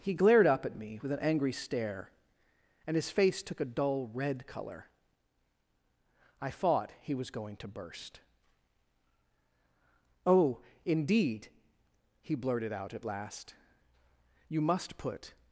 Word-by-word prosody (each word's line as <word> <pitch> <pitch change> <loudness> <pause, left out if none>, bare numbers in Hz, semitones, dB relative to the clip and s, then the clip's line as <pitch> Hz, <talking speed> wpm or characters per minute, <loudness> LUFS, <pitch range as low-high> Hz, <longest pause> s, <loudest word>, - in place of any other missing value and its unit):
He 195 -1 -2
glared 215 +5 +9
up 135 - +3
at - - -5
me 110 0 -11
with 140 - -5
an 145 - -2
angry 150 -3 +1
stare, 105 -6 -5 0.7
and 160 - -3
his 160 -2 0
face 195 -1 +3
took 180 -3 -10
a 150 - 0
dull 135 0 -1
red 135 0 -3
colour. - - -11 1.5
I - - -5
thought - - +1
he 145 - -4
was 130 0 -7
going 105 -3 -9
to 105 +2 -12
burst. 100 - -13 2.0
"Oh, 180 -9 +5 0.2
indeed!" 160 - +2 0.7
he 155 - -3
blurted 120 -4 -2
out 100 -2 -7
at - - -10
last. 105 -2 -8 0.9
"You 160 -1 -1
must 175 +4 0
put - - -8
135 Hz, 130 wpm, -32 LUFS, 110-160 Hz, 2.0 s, glared